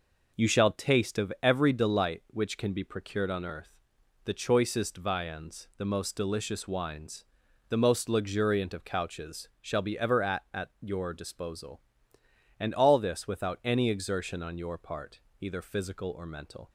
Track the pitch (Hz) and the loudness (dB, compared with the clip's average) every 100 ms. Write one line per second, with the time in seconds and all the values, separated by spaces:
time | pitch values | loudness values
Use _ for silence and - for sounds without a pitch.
0 | _ _ _ - 110 - 107 - - 135 | _ _ _ 0 4 6 6 4 4 4
1 | 110 - 98 - 127 131 147 120 110 104 | 4 -2 -4 2 4 6 4 4 2 4
2 | 87 80 _ 107 104 - 104 98 92 95 | 2 -4 _ -4 -4 -2 -4 -2 -6 -10
3 | - 101 95 92 87 78 - _ _ _ | -6 -4 -2 -2 -6 -10 -14 _ _ _
4 | _ _ - 101 - 123 120 117 104 - | _ _ -8 -6 4 4 4 0 -2 -4
5 | 95 92 85 78 80 - - _ 101 101 | -2 -2 -4 -8 -12 -14 -20 _ 0 0
6 | 92 - 98 104 - 104 - 92 85 76 | -2 -2 -2 -2 -4 -6 -4 -4 -4 -8
7 | 78 - _ _ _ _ _ 113 120 120 | -12 -16 _ _ _ _ _ 4 6 4
8 | - 113 101 101 107 101 92 85 - 92 | 2 0 2 2 4 2 0 -6 -4 -4
9 | 85 - 78 - - _ - 107 98 104 | -4 -8 -12 -12 -16 _ -2 -2 -2 -2
10 | 113 120 98 95 _ 95 90 _ 104 98 | 2 2 2 -2 _ -8 -8 _ -6 -4
11 | 87 82 82 - 87 82 69 - _ _ | -4 -6 -12 -8 -8 -8 -14 -18 _ _
12 | _ _ _ _ _ _ 110 - 139 139 | _ _ _ _ _ _ -4 6 6 6
13 | 98 - - 95 95 87 120 120 123 101 | 4 -4 -6 -4 -4 -4 0 2 2 0
14 | 92 98 - 92 82 85 85 82 - 78 | -2 -4 -4 -8 -6 -6 -6 -8 -8 -10
15 | 69 - _ _ 98 87 - 104 92 95 | -10 -20 _ _ -8 -8 -6 -6 -6 -6
16 | 95 - 82 76 76 - - | -8 -8 -10 -10 -12 -16 -16